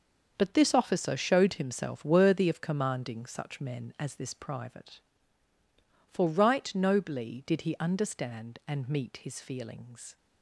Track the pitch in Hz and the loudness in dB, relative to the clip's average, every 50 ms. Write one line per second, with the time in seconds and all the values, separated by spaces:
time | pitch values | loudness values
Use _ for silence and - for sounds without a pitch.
0 | _ _ _ _ _ _ _ - 202 - _ 311 294 - - 262 - - 190 165 | _ _ _ _ _ _ _ 0 0 2 _ 4 4 6 6 2 4 2 -2 -2
1 | - - 131 135 - - 185 180 185 190 - - 143 131 120 - - 123 120 - | 0 -2 -4 -2 2 4 6 6 6 4 2 -4 -6 -6 -4 -6 -6 -6 -6 -8
2 | - 147 160 180 190 196 190 175 190 165 160 - - - 151 143 135 131 131 127 | 0 4 6 8 8 8 6 4 2 0 0 -2 -4 -4 -2 0 0 -2 -2 -4
3 | 123 - 113 113 120 - - - - - - - 143 131 123 123 117 117 - - | -6 -8 -8 -10 -10 -10 -10 -10 -10 -10 -10 -8 -8 -8 -8 -8 -10 -12 -8 -8
4 | 151 139 - - 139 - - _ - - 143 127 117 117 _ - - - - - | -8 -8 -6 -8 -10 -10 -10 _ -10 -8 -8 -8 -8 -12 _ -18 -20 -20 -20 -20
5 | _ _ _ _ _ _ _ _ _ _ _ _ _ _ _ _ _ _ _ _ | _ _ _ _ _ _ _ _ _ _ _ _ _ _ _ _ _ _ _ _
6 | _ _ _ - 185 165 156 160 208 226 262 - - - - 190 185 190 196 202 | _ _ _ 0 0 2 4 4 4 4 4 2 -4 -6 -2 0 2 4 4 2
7 | 185 175 147 127 117 113 113 123 - - 165 147 - 165 156 _ 160 170 185 190 | 0 -2 -6 -6 -6 -8 -10 -12 -2 -2 -2 0 0 -6 -4 _ -2 -2 0 -2
8 | 208 - - - 139 120 117 110 113 117 117 - _ - 147 143 127 120 151 143 | -2 -4 -4 -8 -8 -8 -8 -10 -12 -12 -16 -14 _ -6 -6 -6 -4 -2 -2 -4
9 | 127 - - - - 139 - - - - 135 127 117 113 - - 117 120 120 - | -4 -4 -10 -14 -12 -12 -12 -12 -10 -10 -8 -8 -8 -10 -12 -14 -16 -18 -18 -18
10 | - - - _ _ _ _ _ | -18 -20 -20 _ _ _ _ _